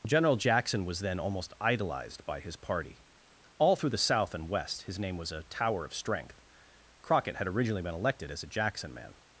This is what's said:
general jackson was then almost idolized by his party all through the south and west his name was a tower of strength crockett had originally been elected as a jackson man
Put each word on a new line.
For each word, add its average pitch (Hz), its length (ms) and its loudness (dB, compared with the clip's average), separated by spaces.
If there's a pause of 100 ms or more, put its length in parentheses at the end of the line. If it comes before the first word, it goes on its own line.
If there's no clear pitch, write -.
general 151 300 6
jackson 113 480 4
was 87 160 -2
then 92 200 0
almost 92 420 -4
idolized 92 640 -2
by 73 140 -4
his 82 160 -10
party - 460 -4 (580)
all 175 160 6
through 151 160 0
the 131 80 0
south 110 340 2
and 80 160 -6
west 87 340 -4
his 92 140 -8
name 95 180 -2
was 85 160 -6
a 78 120 -8
tower 110 420 -2
of 67 80 -12
strength 85 480 -4 (640)
crockett - 320 2
had 95 120 -2
originally 104 360 0
been 85 100 -4
elected 85 380 -2
as 73 100 -8
a 78 60 -10
jackson 101 460 -2
man 55 200 -14 (260)